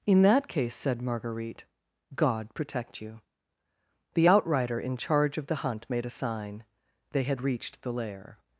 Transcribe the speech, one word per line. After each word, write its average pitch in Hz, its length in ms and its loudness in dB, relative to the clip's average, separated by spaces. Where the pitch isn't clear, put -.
"In 190 180 8
that 226 240 4
case," 120 280 -2
said 120 260 -4
Marguerite, 117 640 -6
"God 113 380 0
protect - 480 -6
you!" 110 200 -12
The 165 140 6
outrider 135 560 2
in 127 160 -4
charge 147 420 2
of 143 80 -6
the 151 100 -2
hunt 117 320 -4
made 123 180 -2
a 120 40 -6
sign. 110 560 -6
They 135 120 0
had 123 180 -2
reached 127 400 -4
the 123 120 -6
lair. 104 460 -8